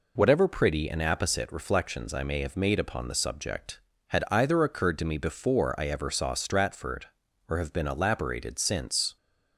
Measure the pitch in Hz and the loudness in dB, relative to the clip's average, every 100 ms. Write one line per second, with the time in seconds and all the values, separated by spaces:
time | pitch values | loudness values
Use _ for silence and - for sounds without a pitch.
0 | _ - 104 185 190 - 104 78 78 80 | _ 4 6 6 4 4 2 4 -2 0
1 | 80 85 - - - 87 - 98 - - | 0 0 0 -2 -4 -8 0 0 0 -8
2 | 57 65 69 71 69 92 98 101 76 64 | -6 -4 -2 -2 -2 0 2 2 0 -6
3 | 62 - - 65 - 50 - - _ _ | -4 -2 -4 -4 -8 -8 -10 -18 _ _
4 | _ 87 - 104 139 165 147 - 92 78 | _ -2 2 2 4 2 2 2 0 0
5 | 80 78 82 - 127 131 67 - 73 71 | -2 -2 -4 -2 0 2 2 0 -2 -2
6 | 69 - 65 64 - 98 98 - 64 65 | -4 -2 -2 -4 0 2 0 -2 -8 -8
7 | - _ _ _ - 82 78 - 73 67 | -12 _ _ _ -4 -2 -2 -2 -2 0
8 | 95 - 67 58 65 69 - 92 62 - | 0 0 -2 -4 -6 -4 -2 -2 -2 -2
9 | - - _ _ _ | -4 -8 _ _ _